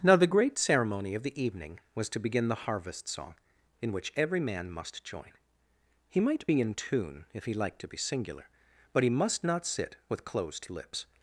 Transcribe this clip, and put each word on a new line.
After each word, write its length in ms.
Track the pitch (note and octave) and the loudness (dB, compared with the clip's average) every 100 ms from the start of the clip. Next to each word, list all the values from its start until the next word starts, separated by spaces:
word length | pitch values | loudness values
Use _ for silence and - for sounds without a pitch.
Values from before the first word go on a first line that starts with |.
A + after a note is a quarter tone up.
Now 120 | F3+ | 8
the 100 | F#3 | 8
great 320 | F3 G3 C4 - | 8 6 2 2
ceremony 560 | - C#3+ A2+ G2+ G2 | 4 4 4 -2 -2
of 80 | G#2 | -4
the 180 | C#3 - | -4 -2
evening 400 | B2 F#2+ D2+ F2 _ | -4 -4 -12 -14 _
was 160 | - A2 | -6 -4
to 100 | - | -2
begin 280 | A2+ A#2+ A#2 | 0 2 2
the 80 | |
harvest 520 | A2+ - G#2 F2 - - | 0 -2 -4 -4 -10 -10
song, 280 | - D2+ E2 _ _ _ _ | -10 -10 -16 _ _ _ _
in 80 | A#2+ | -4
which 200 | F#2+ - | -4 -4
every 240 | - D#3 F3+ | -2 -2 0
man 320 | C3+ F#2 F2+ | -2 -4 -6
must 320 | E2+ - - | -8 -10 -12
join; 280 | - F2 - - _ _ _ _ _ _ _ | -12 -12 -14 -20 _ _ _ _ _ _ _
he 100 | F3+ | 0
might 280 | A#3+ D#4 | 2 0
be 160 | - D3 | 2 2
in 120 | A2 | 2
tune, 520 | G#2 - C3+ E2+ C#2+ - | -2 -2 -2 -2 -10 -12
if 120 | G#2+ - | -8 -4
he 60 | |
liked 280 | G#2+ G2 - | -2 -2 -4
to 80 | F#2 | -12
be 80 | - | -6
singular, 500 | - C3+ F2+ D2 - _ _ _ _ | -4 -2 -4 -10 -14 _ _ _ _
but 100 | C3+ | 4
he 60 | B2 | 4
must 340 | B2+ G#3+ - | 4 2 0
not 240 | E3+ E3+ - | 0 0 -2
sit 300 | - E2+ - _ | -4 -6 -8 _
with 160 | A2 | -6
closed 460 | - A2+ D#2+ - - | -2 -4 -4 -8 -10
lips. 360 | F2+ - - - _ | -10 -8 -12 -12 _